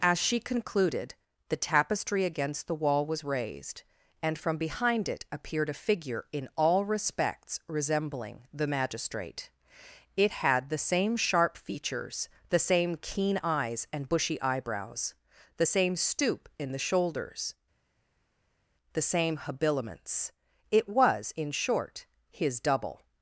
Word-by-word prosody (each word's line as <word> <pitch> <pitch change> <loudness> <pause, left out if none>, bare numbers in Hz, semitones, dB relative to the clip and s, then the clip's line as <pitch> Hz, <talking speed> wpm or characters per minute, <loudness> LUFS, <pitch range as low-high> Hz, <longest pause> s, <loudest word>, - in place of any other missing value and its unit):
As 175 0 +6
she 235 +7 +3
concluded, 220 -7 0 0.4
the - - +1
tapestry 195 +5 +2
against 150 -4 -2
the 170 - -2
wall 145 -2 +2
was 160 0 -3
raised, 120 - -4 0.4
and 160 0 0
from 160 0 -1
behind 215 +8 +1
it - - -5
appeared 155 +1 -3
a 145 - -3
figure 155 - -1
in 140 -3 -5
all 170 +6 +5
respects 215 0 -1
resembling 150 - -2
the 150 0 -1
magistrate: 140 - -3 0.7
it 205 +1 +6
had 130 0 +2
the 155 - -1
same 190 +8 +2
sharp 170 -6 +4
features, - - -5 0.2
the 175 - +5
same 175 0 +3
keen 195 +4 -1
eyes 140 -9 -1
and 140 -3 -5
bushy 165 -1 +1
eyebrows, 120 -6 -2 0.4
the 165 - +4
same 180 +1 +3
stoop 255 - +1
in 140 -3 -5
the 135 0 -2
shoulders, 175 -5 -1 1.4
the 160 - +1
same 165 -1 +2
habiliments. 135 -4 -2 0.4
It 215 -1 +5
was, 255 +4 +4
in 155 -2 -4
short, 140 - -1 0.2
his 130 -6 -1
double. 135 -2 0
155 Hz, 130 wpm, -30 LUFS, 145-185 Hz, 1.4 s, As